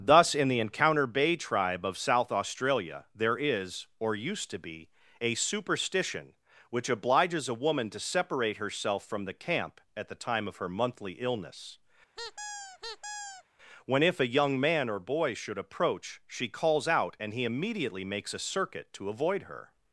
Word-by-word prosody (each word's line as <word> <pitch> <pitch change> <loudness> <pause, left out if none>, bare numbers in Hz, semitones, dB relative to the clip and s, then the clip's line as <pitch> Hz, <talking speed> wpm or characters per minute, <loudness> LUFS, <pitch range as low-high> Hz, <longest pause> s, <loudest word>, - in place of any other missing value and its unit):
Thus 170 +8 +10
in 145 -1 +3
the 125 -2 +3
Encounter 145 +7 +4
Bay 140 +7 +3
tribe 90 - 0
of 95 -1 -2
South - - +2
Australia - - -1
there 110 +1 +2
is, 95 -11 -1
or 110 -1 0
used 170 - -4
to - - -7
be, 80 0 -13 0.3
a 115 0 +2
"superstition 185 - 0 0.4
which 120 +2 -2
obliges 130 - +3
a 120 - -1
woman 130 -4 0
to 105 - -10
separate 120 - 0
herself 100 0 -2
from 100 - -6
the 95 - -6
camp - - -2 0.2
at - - -6
the - - -11
time 110 -4 -2
of 90 - -9
her - - -4
monthly 100 -2 -3
illness, 125 +3 -6 2.1
when 135 +4 +3
if 175 -1 +5
a 125 -3 +3
young 140 -1 +4
man 145 -4 +3
or 100 - -2
boy 90 - -1
should - - -7
approach, - - -2
she 125 - -4
calls 155 +2 +1
out, 165 - +3
and 105 +1 -6
he 125 - -1
immediately 120 - -2
makes 100 +1 -4
a - - -7
circuit - - -3
to 100 - -8
avoid 160 - -1
her. - - -15
120 Hz, 165 wpm, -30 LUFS, 105-150 Hz, 2.1 s, Thus